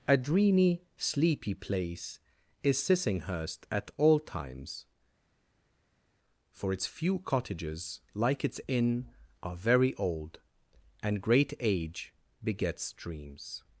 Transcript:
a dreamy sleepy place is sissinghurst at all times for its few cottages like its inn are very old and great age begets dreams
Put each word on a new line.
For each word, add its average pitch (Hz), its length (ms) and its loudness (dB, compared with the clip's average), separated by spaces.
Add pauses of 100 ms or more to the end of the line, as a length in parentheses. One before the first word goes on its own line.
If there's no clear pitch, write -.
a 139 100 6
dreamy 180 640 4 (160)
sleepy 143 560 0
place 90 640 -4 (440)
is 139 180 2
sissinghurst 92 880 -2
at - 280 -4
all 151 220 4
times 67 680 -10 (1600)
for 95 220 -4
its 95 140 -4
few 180 320 -2
cottages 85 840 -4 (140)
like 120 300 0
its - 240 -4
inn 120 400 0 (340)
are 90 140 -6
very 127 400 4
old 80 440 -4 (600)
and 104 200 -2
great 127 380 4
age 87 540 -2 (300)
begets 95 500 -4
dreams 73 720 -12 (160)